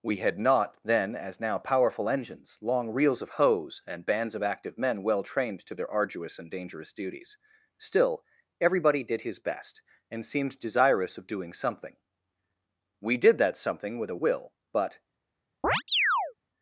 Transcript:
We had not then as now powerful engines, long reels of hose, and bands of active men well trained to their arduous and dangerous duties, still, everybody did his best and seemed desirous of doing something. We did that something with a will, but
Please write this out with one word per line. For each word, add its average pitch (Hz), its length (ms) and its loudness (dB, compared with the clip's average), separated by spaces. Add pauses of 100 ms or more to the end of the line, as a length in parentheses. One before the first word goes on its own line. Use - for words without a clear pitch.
We 107 140 0
had 95 220 0
not 117 440 2
then 107 320 2
as 92 240 -10
now 107 200 -2
powerful 117 500 2
engines, - 500 -6
long 117 300 -2
reels 131 320 2
of 98 100 -8
hose, 110 540 0
and 87 200 -10
bands 110 280 0
of 107 80 -4
active 98 360 -4
men 117 260 -2
well 104 180 2
trained 110 400 -4
to - 140 -12
their 90 140 -6
arduous 98 500 -2
and 85 100 -14
dangerous 87 420 -10
duties, 92 460 -10 (400)
still, - 460 2 (360)
everybody 156 440 4
did 113 180 -2
his 110 180 -6
best - 420 -8 (280)
and 113 160 -8
seemed 139 340 -4
desirous 113 580 2
of 95 100 -14
doing 90 260 -6
something. - 420 -6 (1040)
We 117 160 0
did 185 220 6
that 101 180 4
something 107 440 -4
with 104 100 -4
a 90 60 -4
will, 131 400 0 (200)
but 98 260 0 (1600)